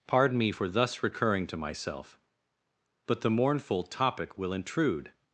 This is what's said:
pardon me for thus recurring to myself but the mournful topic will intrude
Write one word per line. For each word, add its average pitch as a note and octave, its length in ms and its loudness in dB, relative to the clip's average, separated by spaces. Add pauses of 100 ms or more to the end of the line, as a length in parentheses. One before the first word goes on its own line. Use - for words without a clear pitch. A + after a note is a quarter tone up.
pardon B2+ 300 4
me A2+ 140 4
for G2 180 -2
thus A2+ 360 0
recurring G2+ 440 0
to - 100 -8
myself D2 600 -8 (880)
but A#2 140 0
the A#2 100 2
mournful A#2+ 520 2
topic - 560 -4
will F#2 160 -2
intrude F#2 580 -2 (220)